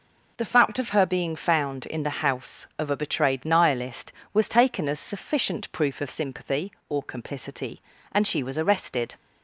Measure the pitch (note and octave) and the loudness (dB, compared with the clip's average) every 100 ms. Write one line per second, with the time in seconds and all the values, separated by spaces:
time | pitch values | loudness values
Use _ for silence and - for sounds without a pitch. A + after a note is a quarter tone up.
0 | _ _ _ - A#3 B3 G#3+ A3 A#3+ G#3+ | _ _ _ -8 2 4 4 0 0 2
1 | F#3 F#3 E3+ D#3+ - D#3+ C#3+ C3+ - D#3+ | 4 2 -2 -2 2 2 0 -6 -4 -2
2 | D3 - D3 B2+ - - - - D3 C#3 | -2 0 0 0 -6 -10 -10 -6 -2 -2
3 | D3 - C#3+ C3+ D#3 E3 E3+ B2+ B2+ - | -2 0 0 0 2 4 4 2 -4 -8
4 | - - - G#3 G#3+ A#3 B3 - D3 D3 | -12 -16 -2 0 4 4 4 2 -2 -2
5 | - - - C#4+ - E3+ - - D3 - | -2 -4 -2 -2 0 -4 -6 0 0 0
6 | C#3+ - C#3+ - - C#3 G3 _ _ D3 | -6 -2 -4 -6 -4 -4 -4 _ _ -4
7 | - B2 - C3+ - - B2 - _ _ | -4 -10 -6 -6 -6 -6 -8 -8 _ _
8 | _ G#3 G#3 D#3+ B2+ C#3 E3 G3+ - B2+ | _ 0 0 0 -2 0 2 2 0 -4
9 | A#2 - _ _ | -4 -8 _ _